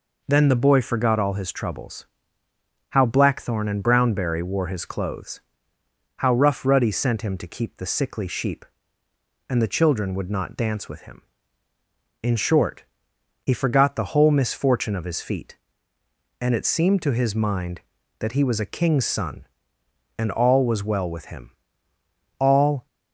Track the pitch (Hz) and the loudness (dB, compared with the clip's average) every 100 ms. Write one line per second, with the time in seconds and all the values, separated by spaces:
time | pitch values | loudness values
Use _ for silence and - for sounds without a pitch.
0 | _ _ - 143 147 123 143 135 - 117 | _ _ 0 4 4 6 6 4 2 0
1 | 113 107 101 98 92 - 98 67 58 - | 2 2 2 -2 -4 -6 -6 -6 -12 -16
2 | - _ _ _ _ _ _ _ _ 135 | -18 _ _ _ _ _ _ _ _ 2
3 | 127 139 139 135 - 113 107 101 113 123 | 2 4 4 2 -4 -4 -2 0 2 2
4 | 123 101 85 82 87 98 87 87 - - | 2 0 -2 -2 -2 -4 -4 -6 -8 -6
5 | 90 55 - - _ _ _ _ _ _ | -6 -6 -12 -18 _ _ _ _ _ _
6 | _ _ 131 123 147 131 135 135 117 - | _ _ 0 4 2 2 2 2 2 0
7 | 131 113 107 95 90 - 117 _ 92 - | -2 -2 -4 -6 -8 -8 -8 _ -8 -4
8 | 135 - 92 - 110 85 - _ _ _ | -4 -4 -6 -4 -6 -6 -12 _ _ _
9 | _ _ _ _ _ 123 110 - 160 117 | _ _ _ _ _ 0 0 2 2 2
10 | 95 92 90 101 87 - 113 104 - 76 | -2 -4 -4 -4 -4 -4 -4 -4 -8 -14
11 | - - _ _ _ _ _ _ _ _ | -14 -20 _ _ _ _ _ _ _ _
12 | _ _ 123 117 - 160 95 - _ _ | _ _ -2 -2 2 2 2 -4 _ _
13 | _ _ _ _ - 123 131 131 139 - | _ _ _ _ -4 -2 2 4 2 0
14 | 101 147 151 147 127 - 135 123 - 95 | -2 4 4 4 0 0 0 0 0 -4
15 | 85 85 - 95 - - _ _ _ _ | -4 -8 -6 -6 -6 -20 _ _ _ _
16 | _ _ _ _ 123 120 - - 175 196 | _ _ _ _ -2 0 -2 0 2 2
17 | 151 120 120 104 107 98 87 87 _ _ | 0 0 -2 0 0 -2 -4 -8 _ _
18 | _ _ 113 139 135 107 104 - 170 147 | _ _ -4 0 0 0 -4 -2 2 2
19 | - - 82 62 - _ _ _ _ _ | 0 -4 -6 -8 -18 _ _ _ _ _
20 | _ - 110 - 123 131 123 110 101 101 | _ -6 -4 0 2 2 2 -2 -2 -2
21 | 90 82 - 71 58 _ _ _ _ _ | -2 -6 -10 -16 -16 _ _ _ _ _
22 | _ _ _ _ 135 139 147 143 _ _ | _ _ _ _ 2 4 2 -2 _ _
23 | _ | _